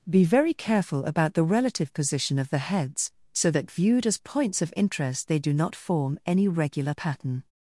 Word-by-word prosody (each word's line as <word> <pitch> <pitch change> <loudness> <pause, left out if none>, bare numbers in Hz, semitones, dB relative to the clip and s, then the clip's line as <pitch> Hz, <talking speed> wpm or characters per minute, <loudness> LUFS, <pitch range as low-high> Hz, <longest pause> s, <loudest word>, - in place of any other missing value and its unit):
Be 190 +2 +7
very 285 - +4
careful 190 - -1
about 155 +3 +1
the 165 - +4
relative 200 - +1
position 140 -2 0
of 135 0 -3
the 150 - 0
heads, 145 -1 -2 0.2
so 170 - +3
that 150 -4 -1
viewed 230 +7 +2
as 210 - +2
points 245 -12 -2
of 170 -1 -3
interest 145 -10 -1
they 160 -2 +1
do 145 0 -1
not 165 +4 0
form 150 -5 -2
any 190 +3 +3
regular 150 -4 -1
pattern. 135 -4 -5
165 Hz, 190 wpm, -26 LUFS, 145-195 Hz, 0.2 s, Be